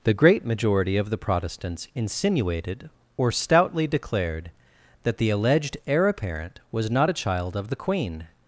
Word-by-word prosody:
The 110 -3 +3
great 165 - +7
majority 100 -4 +1
of 105 +1 -1
the 110 - -1
Protestants 90 -2 -4
insinuated, 110 - -2 0.3
or 125 -3 +2
stoutly 165 +3 +4
declared, 90 - -3 0.5
that 120 -1 -2
the 115 - +2
alleged 135 +8 +1
heir 155 +8 +3
apparent 90 - -4
was 110 -1 -2
not 140 +9 +3
a - - +2
child 90 - -3
of 100 +1 -5
the - - -3
Queen. 90 - -4
110 Hz, 155 wpm, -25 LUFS, 90-145 Hz, 0.5 s, great